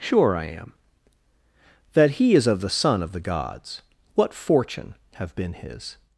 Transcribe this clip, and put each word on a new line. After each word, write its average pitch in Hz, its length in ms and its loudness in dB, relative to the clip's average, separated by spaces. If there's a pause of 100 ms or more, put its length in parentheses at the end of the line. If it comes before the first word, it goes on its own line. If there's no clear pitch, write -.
Sure 147 340 4
I 80 100 -6
am 80 280 -14 (1200)
that 151 180 6
he 247 220 2
is 127 140 6
of 104 120 2
the 95 100 -4
son 110 340 0
of 85 80 -8
the 92 80 -8
Gods. 82 640 -8 (320)
What - 180 2
fortune - 640 -2 (180)
have 90 240 -10
been 87 200 -6
his! - 420 -16 (200)